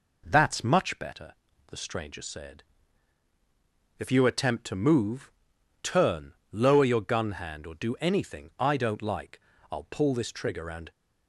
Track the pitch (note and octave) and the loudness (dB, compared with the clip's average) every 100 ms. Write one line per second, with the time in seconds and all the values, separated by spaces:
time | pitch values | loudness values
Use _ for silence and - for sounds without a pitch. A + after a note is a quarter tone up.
0 | _ _ - C#3+ D3 - A2+ F3 - - | _ _ 2 4 4 0 2 2 2 -8
1 | D2+ - D2+ _ _ _ _ - - F#2 | -10 -12 -18 _ _ _ _ -14 -8 -8
2 | D2+ - - E2+ C#2 - _ _ _ _ | -8 -12 -12 -12 -14 -18 _ _ _ _
3 | _ _ _ _ _ _ _ _ _ _ | _ _ _ _ _ _ _ _ _ _
4 | A2 B2+ B2+ - C3 A#2+ - F#2+ A2+ D#3+ | 0 4 4 2 0 0 -4 0 4 4
5 | G#2 C3 - _ _ _ _ _ - F#3 | 2 -4 -12 _ _ _ _ _ -2 2
6 | C#3+ E2 C#2+ _ _ G2 B2+ C#3+ C3 A#2 | 2 0 -10 _ _ 2 6 6 6 2
7 | F#2+ A#2 A2 F#2 E2+ D#2 E2 D#2+ A2+ B2+ | 2 -2 0 -4 -8 -10 -12 -6 -6 -2
8 | E3 G3 - D2+ D2+ - C3+ D3 A#2 G#2 | -2 -2 -4 -12 -16 -2 0 2 0 -2
9 | G#2 F2+ C#2+ - _ _ _ D#2 - - | -4 -6 -8 -20 _ _ _ -10 -10 0
10 | D3 A#2+ A2 - A#2 F2 E2 E2 - _ | 0 0 -4 -6 -6 -6 -8 -10 -14 _
11 | _ _ | _ _